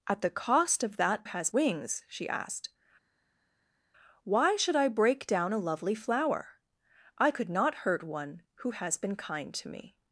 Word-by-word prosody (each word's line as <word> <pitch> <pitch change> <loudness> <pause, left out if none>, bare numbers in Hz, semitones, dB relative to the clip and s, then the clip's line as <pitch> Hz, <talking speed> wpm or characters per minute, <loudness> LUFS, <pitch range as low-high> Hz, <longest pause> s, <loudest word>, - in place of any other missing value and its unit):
"At 200 0 -1
the 180 - +1
cost 285 +3 +3
of 215 -3 -3
that 215 +2 +1
has 180 -6 -2
wings?" 310 - 0
she - - -7
asked. 450 - -5 1.6
"Why 380 +5 +4
should 360 -5 +2
I 280 -1 +5
break 235 +2 +3
down 180 -2 +1
a 220 - 0
lovely 170 +1 -2
flower? 250 - -2 0.6
I 285 - +6
could 240 -9 -5
not 290 - +1
hurt 180 -4 +1
one 150 0 -8 0.2
who 250 - -2
has 180 -7 -2
been 200 +3 -4
kind 155 -6 -7
to - - -6
me." - - -15
215 Hz, 165 wpm, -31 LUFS, 180-280 Hz, 1.6 s, I